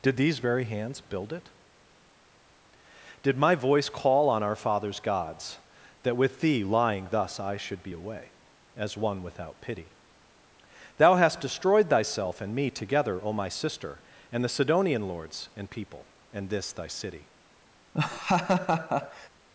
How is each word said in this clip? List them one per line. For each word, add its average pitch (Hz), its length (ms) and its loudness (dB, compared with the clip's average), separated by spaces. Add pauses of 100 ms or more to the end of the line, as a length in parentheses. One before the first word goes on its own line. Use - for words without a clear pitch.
Did 131 160 4
these 147 240 2
very 123 240 2
hands 110 380 -6
build 101 320 -8
it, - 180 -14 (1700)
did 135 140 2
my 151 180 6
voice 139 360 2
call 143 400 2
on 110 120 2
our 104 140 0
father's 104 460 -2
gods, 87 580 -4 (440)
that 120 120 0
with 131 240 2
thee 143 240 2
lying 104 480 2
thus 104 260 0
I 101 200 -4
should 95 260 -10
be 92 100 -10
away 92 380 -12 (460)
as 107 200 -6
one 101 280 -2
without 85 360 -12
pity? 95 320 -10 (1040)
Thou 175 180 10
hast 170 240 4
destroyed 185 500 2
thyself 107 500 0
and 101 140 -6
me 135 160 0
together, 110 520 0
O 107 100 -4
my 101 160 -2
sister, - 540 -6 (280)
and 120 140 -2
the 120 60 0
Sidonian 147 580 2
lords 82 480 -10
and 98 140 -10
people, - 380 -12 (220)
and 98 200 -8
this 98 240 -4
thy 82 140 -10
city. 85 420 -12 (2250)